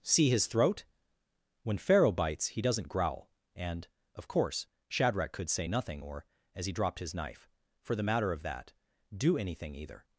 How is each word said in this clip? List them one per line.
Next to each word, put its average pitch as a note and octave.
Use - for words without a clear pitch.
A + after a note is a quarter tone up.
See -
his A#2+
throat? C3
When G#2+
Pharaoh F#3
bites E2
he -
doesn't G#2
growl, E2+
and, E2+
of -
course, -
Shadrach G#2
could F2
say E2+
nothing, E2+
or, D2
as F#2
he F#2+
dropped F#2
his E2
knife, D#2
for -
the G#2
matter G#2
of D2+
that, C2+
do D3
anything E2
either. C#2+